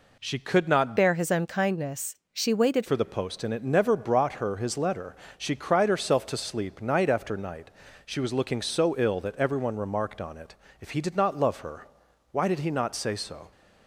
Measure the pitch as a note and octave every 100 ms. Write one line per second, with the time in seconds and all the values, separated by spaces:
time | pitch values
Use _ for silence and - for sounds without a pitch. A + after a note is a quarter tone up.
0 | _ _ - C3+ - F#3 D#3+ C#3+ C3 A2+
1 | F#3 E3+ E3 E3+ E3+ - G3 F3+ C#3+ C#3+
2 | - - _ - A#3 G#3+ B3 C4 A3+ B2+
3 | - - F#2 - A2+ A2+ C3 D#3+ G#3 G3+
4 | A#2 A#2+ A#2 - G#2+ G2+ A#2+ C#3 E3 F3+
5 | F2+ - - - - C#3+ - F3 G#3 F#3
6 | - C3+ - - - A#2 F#2+ - A2+ D3+
7 | F3+ A#2 - G2 G2 D#2+ - - - -
8 | - - B2+ B2+ B2+ A#2+ - - E3 C3
9 | A#2 F#2 G2 - C3+ C#3 B2 G#2+ G2 G#2
10 | G#2+ - E2+ D#2+ D#2+ - - - - D3
11 | E3 F3 G3 C#3+ C3+ - E2 D2 - _
12 | _ _ _ C#3 F3+ E3+ D#3+ C#3 A#2 -
13 | A#2 G#2 - D#2 E2 _ _ _